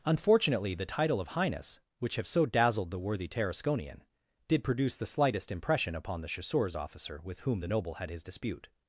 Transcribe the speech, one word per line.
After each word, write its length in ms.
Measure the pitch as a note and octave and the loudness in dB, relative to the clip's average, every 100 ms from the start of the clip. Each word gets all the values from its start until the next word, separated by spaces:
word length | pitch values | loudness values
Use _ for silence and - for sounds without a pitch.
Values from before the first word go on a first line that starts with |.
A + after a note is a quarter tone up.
Unfortunately 680 | - D#3+ - A3 E3 A2+ G2 | 2 2 6 6 6 2 0
the 120 | F2+ | -2
title 360 | F#2+ - D#3 A#2 | -2 0 2 2
of 80 | F2 | -2
Highness, 500 | E3 F3+ D#2+ - - _ _ | -2 -2 -2 -6 -8 _ _
which 160 | A#2+ | -4
have 100 | - | -2
so 200 | - F3 | 0 2
dazzled 440 | C#3+ A#2 A#2 A2 F2 | 4 6 6 4 -2
the 80 | F#2 | -4
worthy 300 | F#2+ G#2 F2 | -2 -2 -4
Tarasconian, 720 | A#2+ G2 E2+ C#3+ C#3+ C#2+ - _ _ _ _ - | -2 -2 0 -2 -2 -4 -12 _ _ _ _ 0
did 160 | D#3 | 0
produce 340 | C3 B2 C3+ - | 2 0 0 0
the 80 | |
slightest 460 | A2 - C#3+ G#2 - | -2 2 2 2 -4
impression 440 | F2+ - D#3 - | -6 0 0 0
upon 260 | D#2+ - E2+ | -4 -6 -6
the 60 | D#2 | -6
Chasseurs 480 | - - D3+ G2 | -6 0 0 0
officer 460 | D#2+ D2+ - - D2+ | -2 -8 -8 -10 -8
with 180 | F2 F2 | -10 -6
whom 200 | C3+ G#2+ | -2 -2
the 80 | |
noble 300 | E2+ G#2+ E2+ | 0 -2 -2
had 160 | D#2 E2+ | -6 -8
his 120 | E2 | -6
dispute. 460 | - - A#2 D#2+ - _ | -8 -6 -6 -6 -12 _